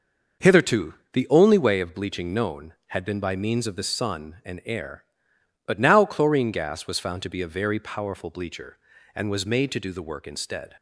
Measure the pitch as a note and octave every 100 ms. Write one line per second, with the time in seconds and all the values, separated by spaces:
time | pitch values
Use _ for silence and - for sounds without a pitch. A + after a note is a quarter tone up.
0 | _ _ _ _ F#3 F3+ - A#2 D2+ -
1 | _ C3 B2+ D3+ G#3 G#3 B2 G2 F2 F2+
2 | G2 - F2 G2+ G#2 D2 D#2+ _ _ F#2+
3 | F#2 G2+ G2 F#2+ G#2+ A#2+ A2 F#2+ F#2+ -
4 | A#2 D#2+ D2+ D#2+ - F2+ - A2+ C#2 C#2+
5 | _ _ _ _ _ _ - G#2 C3+ G#3
6 | G#3 - D3+ D3 A#2 F#2+ D2+ D#2 - F2
7 | F#2+ F2+ F#2 F2+ F2 F2 G#2 G#2+ - -
8 | G#2 F#2 E2+ F2+ F2 - C2 _ _ _
9 | _ - G#2 G2+ F#2+ A#2+ C#3 B2 F#2+ F2+
10 | D#2+ D2 - D2 - F#2 C2+ -